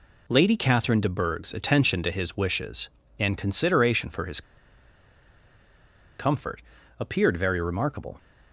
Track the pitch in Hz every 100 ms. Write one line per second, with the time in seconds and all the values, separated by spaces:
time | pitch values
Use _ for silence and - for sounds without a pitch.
0 | _ - _ 123 196 226 131 123 - 110
1 | 98 92 85 82 - 110 - 143 135 92
2 | 87 95 87 - 95 - 55 - - _
3 | _ - 101 98 101 - 175 170 120 117
4 | 82 - 90 - - _ _ _ _ _
5 | _ _ _ _ _ _ _ _ _ _
6 | - - 143 151 - - - - - -
7 | 120 - 202 87 92 90 85 90 139 -
8 | - - _ _ _